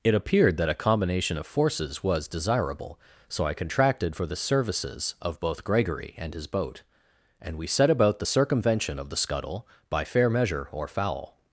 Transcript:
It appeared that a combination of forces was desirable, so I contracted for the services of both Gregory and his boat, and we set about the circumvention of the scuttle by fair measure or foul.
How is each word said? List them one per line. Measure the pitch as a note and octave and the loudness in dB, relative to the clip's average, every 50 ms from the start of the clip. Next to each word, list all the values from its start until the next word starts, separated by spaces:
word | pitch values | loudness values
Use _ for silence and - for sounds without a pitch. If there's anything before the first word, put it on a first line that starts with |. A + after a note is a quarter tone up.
| _ | _
It | A#2 G#2+ | 4 2
appeared | G#2 - - - G3+ F3 G#2 E2 | 2 2 2 4 6 6 6 6
that | D#2+ E2+ D#2 | 4 0 0
a | D2+ | 0
combination | - - A2+ A2 G#2+ F#2+ F2 F2+ F#2 - - F2 | 0 2 2 4 4 2 2 0 0 0 -2 -2
of | D2+ D#2+ | -4 -6
forces | - - D3 D3+ D#3 - - D#2+ C#2 C#2 - - | -4 0 2 2 2 0 -2 -6 -6 -6 -4 0
was | F#2+ F2 D#2 D2+ | 0 0 0 -2
desirable, | - - E2+ E2 G#2 A#2+ B2+ F#2 C#2+ C#2+ - - B1 - _ _ - - - _ _ | -4 -6 -4 0 0 0 2 0 -2 -4 -8 -10 -12 -12 _ _ -20 -20 -20 _ _
so | - - E2 | -4 -2 0
I | D2+ D2 | -2 0
contracted | - F2+ D#2+ - - C3+ C3+ B2+ - F2+ E2+ D#2 | -2 -4 -2 2 4 4 4 4 2 -2 -4 -2
for | - F#2 | -4 -4
the | D#2 E2 | -4 -4
services | - - - C#3 C3+ B2 G#2+ F2+ - - C2+ - - - - - _ | -6 -2 0 0 2 2 0 -4 -4 -6 -6 -8 -8 -8 -8 -8 _
of | - F2 D#2+ - | -6 -6 -6 -2
both | - E2 D2+ - - | -4 -4 -4 -4 -2
Gregory | - G2+ A#2 A2+ F2 D2+ C2+ - - - | 2 2 2 2 2 -2 -6 -8 -12 -10
and | - E2 D#2+ D#2+ | -10 -10 -8 -8
his | E2 D2+ | -8 -8
boat, | - - G2 E2+ B1+ - - _ _ _ _ _ _ _ _ _ _ _ _ | -4 -4 -4 -4 -4 -8 -14 _ _ _ _ _ _ _ _ _ _ _ _
and | - F2 E2 | -12 -10 -8
we | D#2 E2 | -8 -6
set | D2+ - - C3+ D3 | -4 2 4 4 4
about | D#3+ A#2+ G#2+ G#2 G2+ - | 6 4 4 4 4 0
the | E2+ | -4
circumvention | - - C3 C#3 - C#3+ B2 A2+ A#2 A2+ A2 - - D2 C#2 | 0 2 2 2 2 2 2 2 2 0 0 -2 -4 -6 -8
of | C#2 C#2+ | -8 -6
the | C#2+ | -4
scuttle | - - - C#2+ C#2 C2+ C2+ E2 G2+ - _ - _ _ _ | -4 -4 -2 -4 -4 -4 -6 -8 -8 -10 _ -20 _ _ _
by | D#2 D#2 | -4 -4
fair | D#2 - - B2 B2 A#2+ | -4 0 2 2 2 2
measure | A2+ B2 B2 G2+ D#2+ C#2+ C#2 - | 2 0 0 0 -2 -6 -6 -8
or | - D2+ D2 C#2+ | -8 -8 -8 -6
foul. | - F#2+ G2 G2 C#2+ C#2 C#2 - _ _ _ _ | -4 -4 -4 -2 -4 -6 -10 -14 _ _ _ _